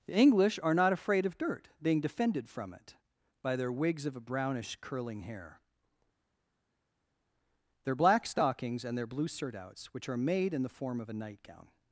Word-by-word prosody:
The - - -11
English 215 -3 +7
are 160 0 +3
not 185 +3 +6
afraid 190 +1 +1
of 190 - -3
dirt, 335 +1 -4
being 160 -1 +2
defended 155 - -1
from 105 -8 -10
it - - -21 0.5
by 130 0 -1
their 125 -1 -2
wigs 150 +3 -1
of 145 -3 -4
a 125 - -11
brownish 130 -2 -4
curling 120 -6 -7
hair, 90 -9 -13 2.2
their 130 -1 -2
black 190 +8 +6
stockings, 125 -1 -1
and 120 0 -4
their 120 -1 -3
blue 145 +7 -3
surtouts, 105 - -9
which 130 0 -11
are 130 - -3
made 180 +7 +1
in 130 - 0
the 130 - -3
form 125 -2 -6
of 115 - -11
a - - -10
nightgown." 105 -2 -12
130 Hz, 175 wpm, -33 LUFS, 120-170 Hz, 2.2 s, English